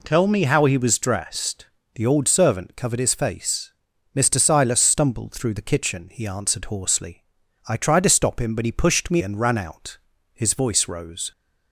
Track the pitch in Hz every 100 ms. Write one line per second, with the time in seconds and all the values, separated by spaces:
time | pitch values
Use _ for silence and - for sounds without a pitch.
0 | - 156 196 208 143 147 147 135 120 -
1 | 131 101 80 - - - - _ _ -
2 | 113 147 135 - 170 92 90 - 123 120
3 | 127 - 131 87 - - - _ _ _
4 | _ 139 123 135 - 151 123 120 - -
5 | 147 110 110 - 120 104 - 143 - 92
6 | 90 - 107 95 98 104 - 104 92 -
7 | 87 - _ _ _ _ - 113 - 160
8 | 185 - 113 - 113 110 117 - 170 -
9 | - 170 98 104 120 113 82 - - -
10 | _ _ _ _ 110 - 131 98 - 87
11 | 82 85 - _ _ _ _